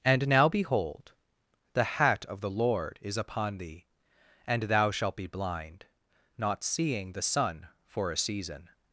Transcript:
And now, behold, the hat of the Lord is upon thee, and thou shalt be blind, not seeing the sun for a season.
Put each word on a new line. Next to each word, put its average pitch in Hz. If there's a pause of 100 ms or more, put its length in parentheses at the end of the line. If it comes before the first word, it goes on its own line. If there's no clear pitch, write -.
And 131
now, 139
behold, 120 (600)
the 123
hat 123
of 98
the 104
Lord 101
is 104
upon 107
thee, 85 (600)
and 117
thou 107
shalt 101
be 95
blind, 87 (520)
not 104
seeing 110
the 92
sun 87 (180)
for 95
a 78
season. 90 (240)